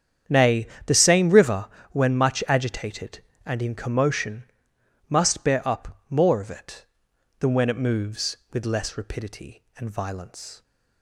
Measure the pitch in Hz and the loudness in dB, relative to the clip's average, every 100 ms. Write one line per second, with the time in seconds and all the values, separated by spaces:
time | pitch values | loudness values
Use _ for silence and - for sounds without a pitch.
0 | _ _ _ 139 123 117 113 - - 139 | _ _ _ 4 4 2 -6 -14 0 2
1 | - 180 175 208 127 98 - - - 139 | 6 4 8 6 6 0 -6 -18 -8 0
2 | 131 127 131 - - 135 127 - 107 - | 0 2 0 0 0 0 0 -8 -10 -10
3 | 98 - _ _ - 123 120 110 123 120 | -14 -16 _ _ -8 -6 -6 -6 -2 0
4 | 147 139 110 110 - _ _ _ _ _ | 0 0 -6 -10 -18 _ _ _ _ _
5 | _ 151 175 - 151 131 131 113 - - | _ 0 0 0 0 0 0 -4 -8 -18
6 | _ 143 180 113 101 85 - - _ _ | _ 2 2 2 -4 -14 -16 -20 _ _
7 | _ _ _ _ 135 127 123 117 123 113 | _ _ _ _ 0 2 0 0 -2 -2
8 | 104 110 - - _ 123 113 110 - - | -4 -6 -8 -10 _ -6 -4 -4 -6 -10
9 | 104 - 110 - - - _ - 117 101 | -10 -10 -12 -14 -20 -20 _ -12 -10 -8
10 | 98 95 87 - - - _ _ _ _ | -8 -10 -14 -18 -20 -20 _ _ _ _